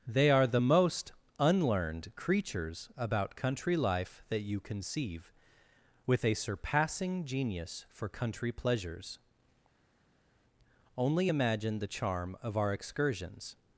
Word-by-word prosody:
They 135 +5 +6
are 135 -2 +8
the 120 0 +3
most 165 +7 +5 0.3
unlearned 105 - +2
creatures 100 - -2
about 110 -5 -2
country 135 +7 0
life 95 - -1
that 110 - -1
you 105 -1 -4
conceive, 100 - -6 0.7
with 125 -1 +3
a 110 -2 +4
surpassing 155 - -1
genius 125 - -4
for - - -7
country 120 0 -4
pleasures. 95 -8 -3 1.8
Only 155 +9 +2
imagine 110 -8 +1
the 105 - -4
charm 90 -2 -3
of 110 -2 -4
our 105 -1 +2
excursions! 100 - -3
115 Hz, 115 wpm, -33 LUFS, 100-140 Hz, 1.8 s, are